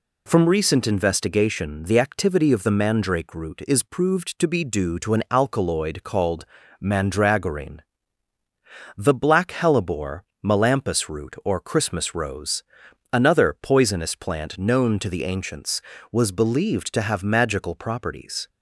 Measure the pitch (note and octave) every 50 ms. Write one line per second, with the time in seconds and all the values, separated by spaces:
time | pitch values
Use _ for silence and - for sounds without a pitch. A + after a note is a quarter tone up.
0 | _ _ _ _ _ - - E3+ E3 E3 F#3 G#3 F#3+ - D3+ B2+ A2+ A2+ G#2+ F#2
1 | G#2+ G2 F#2+ - - G2 E2 G#2 G#2+ A2 - - F2 D2+ D2 D2+ D#2+ F2 A2+ A#2
2 | B2+ - - - - G3 F3+ F#3 D#3 D3+ B2+ G2+ - A2 G#2 G2+ G#2 G#2+ A2 A2
3 | G2+ F#2+ F#2 E2 D#2+ - - E2 D#2+ D#2+ D#2 - - - C#3 B2+ - _ - -
4 | F3+ F#3 F#3 F#3 E3+ - - _ F3 D#3+ E3 E3+ E3 B2 - G2+ F#2 F2 E2+ E2+
5 | - G#2+ A2 G#2+ - _ A#2+ B2+ C#3 C3 - A#2 F#2+ F2 E2 D#2 D#2 D#2 E2 -
6 | _ - - G2+ F2 E2+ E2+ D2+ - _ - - - _ - _ - G2 G#2 G2
7 | F#2+ G2+ F#2 G2+ G#2+ G#2 G#2+ G#2 F2 F2+ D2 D2 C2+ C#2 D2 D2+ _ _ _ _
8 | _ _ _ _ _ _ _ _ _ _ _ _ _ _ - - - - - -
9 | G#2 C#3+ C#3 A#2 - D3 D#3 E3 F3+ - - - E3+ E3 D3 A#2+ F#2 E2+ E2+ D2
10 | D2 C#2 C#2+ F2 _ _ _ _ - G2+ G#2 G2+ G#2+ A#2+ C3+ C#3 - - D#2+ -
11 | - - D#2 D2 C#2+ C2+ - - _ G2+ F#2+ F2 _ - - D#3+ - - - E2+
12 | - - - E2+ D#2 C#2 C2 D2 D#2 - - - _ _ _ - - - _ _
13 | _ _ - A#2+ B2 D3 F3 D#3 A2+ D#2 D2 _ - - C3+ C3+ C3 G2+ G2+ E2+
14 | D#2+ - - _ - - E2+ D#2+ D#2+ D#2 - - F#2+ G#2+ B2 C3 B2+ A#2 G#2+ G2
15 | - F#2+ F2 E2 B1+ F2+ F#2 F#2+ F2+ - - C#2+ - - - - _ - - -
16 | - _ - A#2 A#2+ G2+ F#2 F#2+ A2+ A2+ A#2+ C#3+ G3 A3+ D#3 F#2+ - - - A#2+
17 | G2+ G#2+ A2 F#2+ F#2+ G#2 G#2+ A#2 A#2+ A#2 G2+ F#2+ - F2 E2 _ - A#2 A2+ B2
18 | - E2 C2+ B1+ A#1+ - - - - _ _ _